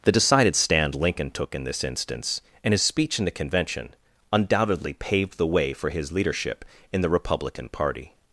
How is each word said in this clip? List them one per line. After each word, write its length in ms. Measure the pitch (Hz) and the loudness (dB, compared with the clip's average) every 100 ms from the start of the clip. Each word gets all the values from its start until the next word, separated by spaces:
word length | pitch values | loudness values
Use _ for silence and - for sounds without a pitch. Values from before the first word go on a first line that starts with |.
The 80 | - | 4
decided 440 | 104 - 139 110 | 4 4 6 6
stand 400 | - - 80 76 | 4 2 2 2
Lincoln 360 | 69 85 87 69 | 0 0 0 -6
took 240 | - 69 | -6 -6
in 100 | 69 | -6
this 200 | 65 - | -6 -6
instance, 560 | 67 65 - 60 - - _ _ | -6 -6 -8 -8 -6 -8 _ _
and 80 | 107 | 0
his 100 | 104 | 2
speech 380 | - - 156 - | 2 0 -2 0
in 60 | |
the 60 | 90 | -2
Convention, 640 | - 73 90 80 - 58 _ _ _ _ | -2 0 0 0 -6 -10 _ _ _ _
undoubtedly 600 | 107 98 104 110 87 69 | 0 2 2 2 0 -4
paved 460 | 71 - 98 95 - | -8 0 0 0 -2
the 80 | 82 | 2
way 260 | 85 69 | 2 0
for 180 | 67 76 | -2 -4
his 220 | 82 71 | -4 -4
leadership 520 | 87 90 71 - - - - _ | -2 -2 -2 -6 -8 -14 -20 _
in 80 | 95 | -2
the 80 | 90 | 2
Republican 600 | 87 - 78 69 - 62 | 0 0 -2 -2 -8 -12
party. 440 | - 71 62 64 _ _ | -4 -4 -4 -14 _ _